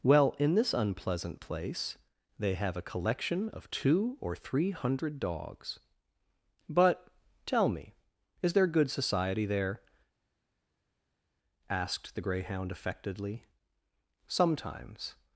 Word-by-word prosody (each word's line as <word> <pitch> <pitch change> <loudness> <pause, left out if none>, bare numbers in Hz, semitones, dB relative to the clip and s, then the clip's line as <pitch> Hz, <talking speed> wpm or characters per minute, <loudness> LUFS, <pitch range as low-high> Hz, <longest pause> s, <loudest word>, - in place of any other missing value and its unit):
Well, 140 +1 +8
in 145 +4 +4
this 230 +3 +4
unpleasant 90 -6 -2
place - - -4 0.4
they 100 -3 +1
have 95 -1 -2
a 90 - -4
collection 130 - -1
of - - -13
two 200 - +2
or - - -4
three 160 +9 0
hundred 145 -2 -2
dogs..." 85 - -5 0.9
"But, 180 0 +5 0.4
tell - - +4
me... - - -6 0.5
is 175 -1 +2
there 190 -2 +7
good 160 -4 +4
society 105 -6 +1
there?" 100 0 -1 1.9
asked - - -3
the - - -3
greyhound 95 0 -3
affectedly. 100 +4 -6 0.9
"Sometimes. 165 -4 0
125 Hz, 110 wpm, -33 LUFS, -, 1.9 s, Well